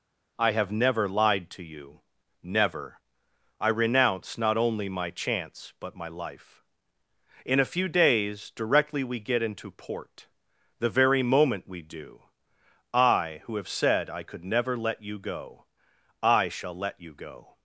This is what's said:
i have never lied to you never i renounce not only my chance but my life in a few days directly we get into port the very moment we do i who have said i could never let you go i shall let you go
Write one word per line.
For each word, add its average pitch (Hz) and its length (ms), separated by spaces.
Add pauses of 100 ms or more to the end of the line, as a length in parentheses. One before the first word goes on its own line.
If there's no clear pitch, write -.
(380)
i 113 140
have 104 180
never 110 380
lied 101 440
to - 100
you 76 400 (400)
never 87 560 (600)
i 110 120
renounce 113 640
not 110 220
only 113 320
my 90 200
chance 90 720
but 90 160
my 85 140
life 82 520 (840)
in 135 120
a 135 140
few 185 160
days 117 640
directly 139 480
we 123 160
get 113 240
into 107 280
port - 560 (540)
the 117 100
very 131 320
moment 127 440
we 92 140
do 76 440 (680)
i 95 520
who 113 120
have 98 120
said 101 420
i 85 140
could 87 200
never 117 320
let 113 260
you 104 160
go 80 460 (580)
i 110 280
shall 90 260
let 98 240
you 82 140
go 71 380 (120)